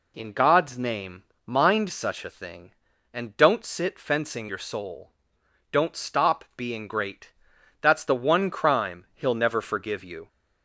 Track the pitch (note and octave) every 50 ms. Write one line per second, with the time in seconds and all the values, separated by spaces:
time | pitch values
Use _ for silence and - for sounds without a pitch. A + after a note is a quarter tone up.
0 | _ _ _ - A2+ A2 G2+ - C3 D3 E3 F3+ E3+ C#3 B2+ B2 B2 A#2+ A2+ G#2
1 | F#2+ F#2 F2+ F#2 _ _ _ _ _ - B2 C3+ D3 F3 G#3 A3 G#3+ F#2+ - -
2 | - G#2 F#2 - - F2 - - F#2+ F2 E2+ F2 F2+ F#2 _ _ _ _ _ _
3 | _ _ - A#2+ A#2+ A2 G#2 - D3+ E3 G#3+ A#3 - - - - E3+ F#3 - -
4 | - - D3 D3+ D3+ - - C3 A2 G#2+ G2 F#2+ - - - G#2+ G2+ F#2+ E2+ -
5 | F#2 _ _ _ _ _ _ _ _ _ _ _ _ _ - D3 D#3 E3 - -
6 | - - - - D3+ E3 D#3+ - - _ _ - B2 A#2+ A#2 A2 G#2+ G2 A2 G#2+
7 | G2+ G2+ G2 _ - _ _ _ _ _ _ _ _ _ _ _ - D3+ D#3 -
8 | - - C3+ B2 A#2+ D3 D#3+ F#3 G3 F#3 - - - D#3 C#3 A#2+ G#2 F#2 F2 F2
9 | _ _ _ _ - C3+ A#2 A2+ A#2 A#2 A#2 A2 - - G#2+ G2+ F2+ G#2+ G#2 F#2
10 | F#2+ F2+ E2+ D#2+ E2 _ _ _ _ _ _ _